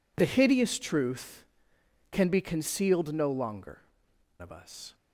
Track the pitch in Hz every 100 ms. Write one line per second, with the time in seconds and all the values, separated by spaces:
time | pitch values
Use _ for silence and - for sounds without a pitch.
0 | _ - 160 - 269 262 240 - - 160
1 | 127 127 - - _ _ _ _ _ _
2 | _ - 180 190 - 160 147 - 196 175
3 | 151 156 143 131 117 104 - - _ _
4 | _ _ _ _ 85 80 - - - _
5 | _